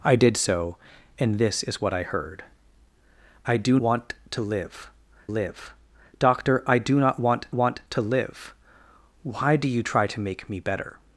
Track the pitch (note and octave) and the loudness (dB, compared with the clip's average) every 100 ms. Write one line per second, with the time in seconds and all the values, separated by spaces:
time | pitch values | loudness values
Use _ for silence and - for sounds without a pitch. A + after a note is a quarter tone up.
0 | - B2 B2 G#2+ - F2 E2+ - - - | 4 6 6 4 0 0 -2 -8 -20 -20
1 | - - A#2 G#2 A2 - - - G2+ F#2 | -20 -2 -2 2 0 -2 -6 -4 -2 -2
2 | F2+ F2+ D2+ F#2 - _ _ _ _ _ | -4 -6 -6 -14 -20 _ _ _ _ _
3 | _ _ - _ - A#2 G#2 C3 A#2 A#2 | _ _ -20 _ -2 0 4 4 4 0
4 | - - - - G#2 G#2 - - - _ | -4 -16 -10 -6 -4 -4 -6 -14 -20 _
5 | _ - - G#2+ F#2 - - - _ _ | _ -20 -6 -4 -4 -8 -20 -20 _ _
6 | - _ C3 B2 - C3 - B2 A2 C#3 | -20 _ 4 4 2 0 4 2 4 2
7 | C3+ - A#2+ A#2+ - B2 B2 - _ - | 2 2 0 -2 -4 -2 -2 -2 _ -4
8 | G#2+ B2+ - - - - _ - - - | 0 -2 -2 -12 -20 -20 _ -20 -20 -20
9 | _ _ C3+ G#2 C#3 D#3 C#3+ A#2+ A2+ A#2+ | _ _ -12 -2 2 2 2 -2 0 0
10 | G#2 - G2+ F#2+ - F#2+ G2 G2 - - | 0 -2 -6 -6 -8 -6 -4 -4 -6 -14
11 | _ | _